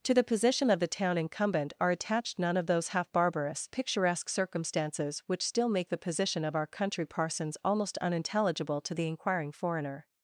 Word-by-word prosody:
To 255 - +3
the 250 - +8
position 245 +2 +4
of 195 - +5
the 175 - +2
town 180 0 0
incumbent 160 -3 -1
are 180 - +4
attached 220 +5 -1
none 175 0 +2
of 180 - +1
those 170 -1 +2
half 180 -3 -1
barbarous 160 -4 +1
picturesque 195 -10 +1
circumstances 155 -5 -2
which 185 -2 -2
still 235 0 +2
make 185 -5 0
the 175 - -1
position 175 0 -1
of 155 +1 -2
our 155 -1 0
country 195 0 -3
parsons 160 0 -2
almost 200 0 +1
unintelligible 165 -4 0
to 170 - -4
the 165 -1 -1
inquiring 160 -2 -2
foreigner. 155 -3 -4
175 Hz, 180 wpm, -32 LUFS, 160-195 Hz, -, the